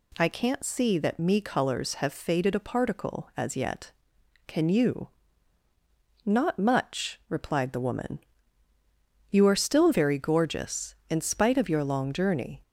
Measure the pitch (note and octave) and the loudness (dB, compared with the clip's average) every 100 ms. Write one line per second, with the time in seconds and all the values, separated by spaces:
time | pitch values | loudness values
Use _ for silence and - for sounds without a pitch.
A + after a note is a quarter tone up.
0 | _ - E3+ - A#3+ C#4 - - B3 F3 | _ -2 -2 0 -4 -2 -6 0 0 2
1 | C#3+ - E3 G#3 G3+ - C3+ A#2+ C3+ - | 0 0 0 0 0 -2 0 -2 -4 -4
2 | C#3+ - - E3+ G3 G3+ - B3 B3 F#3+ | -4 -4 -2 0 0 -2 -4 -2 -2 -2
3 | - - - - A#2+ C3 B2 - - _ | -6 -8 -10 -6 -6 -4 -4 -6 -12 _
4 | _ _ _ _ - - D#3+ G3+ A#3 A2+ | _ _ _ _ -6 -2 2 2 2 -2
5 | - _ _ _ _ _ _ _ _ _ | -10 _ _ _ _ _ _ _ _ _
6 | _ _ G#3 A3 E4 - G#3 B3+ - - | _ _ 0 2 2 0 2 2 0 -10
7 | - - _ D#3+ - D3 C3 C3 B2+ A2+ | -10 -12 _ -6 -2 -2 -2 -2 -4 -4
8 | - D3 _ _ _ _ _ _ _ _ | -8 -12 _ _ _ _ _ _ _ _
9 | _ _ _ G3 G3+ G3 - C#4+ E4+ G#3+ | _ _ _ 4 6 4 2 6 6 4
10 | D3 C#3+ - D#3+ E3 - - - - - | 2 0 0 2 0 -4 -8 -8 -10 -16
11 | _ D#3+ - - A3 C4 F#3+ D#3 C#3 C3+ | _ -4 -2 2 2 2 2 0 0 -2
12 | C3+ C#3 F#3+ D#3 - C#3 _ | -2 0 0 0 -4 -12 _